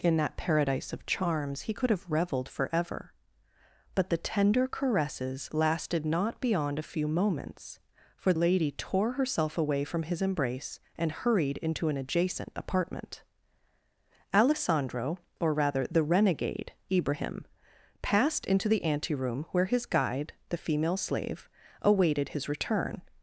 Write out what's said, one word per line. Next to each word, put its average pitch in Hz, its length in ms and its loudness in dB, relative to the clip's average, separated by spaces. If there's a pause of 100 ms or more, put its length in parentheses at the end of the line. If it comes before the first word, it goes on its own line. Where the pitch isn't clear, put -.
In 165 160 4
that 156 200 -2
paradise 143 560 0
of - 120 -10
charms 151 580 -2
he 220 100 -4
could 233 180 0
have 180 180 -2
reveled 151 400 0
forever; - 640 -2 (800)
but 185 160 2
the 165 80 2
tender 208 500 2
caresses 151 880 -2
lasted 156 540 0
not 175 340 0
beyond 156 380 0
a - 140 -10
few 151 140 0
moments, 165 680 -2 (400)
for - 160 2
lady 170 360 4
tore 202 420 -2
herself 254 460 0
away 143 240 2
from 160 220 -2
his 165 180 -2
embrace 143 560 -2 (180)
and 170 140 0
hurried 156 460 0
into 160 320 -2
an 143 80 0
adjacent 170 580 -2
apartment. - 720 -4 (1080)
Alessandro 165 840 2 (220)
or 160 140 2
rather, 143 360 0
the 160 120 4
renegade, 160 680 2 (200)
Ibrahim - 540 -2 (560)
passed 240 420 2
into 196 240 0
the 214 160 2
anteroom 143 680 -2
where 180 120 2
his 233 220 -2
guide, 135 460 -2 (180)
the 165 80 -2
female 160 400 0
slave, - 500 -4 (320)
awaited 165 480 2
his - 180 -4
return. - 540 -4 (220)